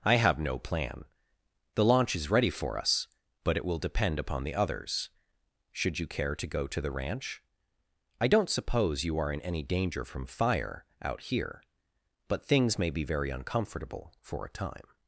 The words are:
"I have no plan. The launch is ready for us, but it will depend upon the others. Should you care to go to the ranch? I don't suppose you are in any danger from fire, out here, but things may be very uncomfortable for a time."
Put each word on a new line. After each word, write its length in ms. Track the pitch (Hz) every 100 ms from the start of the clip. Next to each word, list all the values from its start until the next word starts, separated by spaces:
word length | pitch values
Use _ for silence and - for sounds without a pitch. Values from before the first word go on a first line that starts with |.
"I 120 | 110
have 240 | 117 107 69
no 180 | 76 65
plan. 480 | - 85 64 - - _ _ _ _ _ _
The 100 | -
launch 300 | 107 127 123
is 160 | 87 76
ready 180 | 110 110
for 300 | - 67 52
us, 320 | - - - _ _ _
but 140 | 85 80
it 80 |
will 140 | 90 82
depend 380 | 82 - 104 73
upon 280 | - 69
the 100 | 71
others. 540 | 73 92 62 - - - _ _ _ _ _ _
Should 260 | - 95 80
you 80 | 80
care 300 | - 71 73
to 100 | 76
go 200 | 76 69
to 140 | -
the 100 | 71
ranch? 520 | 67 67 120 - - _ _ _ _ _ _ _ _
I 80 | 123
don't 200 | 214 180
suppose 540 | - - 123 95 73
you 160 | 82 78
are 120 | 73
in 100 | 73
any 220 | 80 82
danger 420 | 69 90 92 71
from 200 | 60 67
fire, 600 | 65 - 117 95 52 - _ _
out 220 | - 62
here, 400 | - 123 - - _ _ _ _ _ _ _
but 160 | 95
things 340 | - 143 123 107
may 100 | 85
be 140 | 76
very 260 | 73 76 69
uncomfortable 840 | 65 - 117 101 - - - - _
for 240 | - 101
a 60 | 101
time." 440 | - 92 - - _